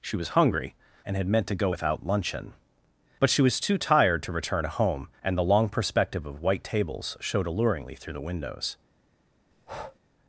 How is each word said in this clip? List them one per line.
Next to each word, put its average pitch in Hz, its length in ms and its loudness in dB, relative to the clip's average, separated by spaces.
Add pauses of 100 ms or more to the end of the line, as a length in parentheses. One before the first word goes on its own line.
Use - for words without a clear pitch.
She - 160 -4
was 85 120 -4
hungry, 101 460 2 (300)
and 98 120 -2
had 95 100 0
meant 107 200 2
to 104 80 -2
go 92 160 2
without 78 380 -2
luncheon; 85 480 -2 (680)
but 135 100 4
she - 120 2
was 131 180 4
too 202 180 0
tired 95 460 4
to 92 80 -6
return 82 320 -2
home, 78 440 0 (140)
and 92 160 0
the 90 40 2
long 104 260 4
perspective 101 580 -2
of 71 160 -10
white 95 220 0
tables 85 560 -4
showed 95 260 -2
alluringly 82 480 0
through 76 200 -10
the 73 60 -4
windows. 73 560 -6 (1500)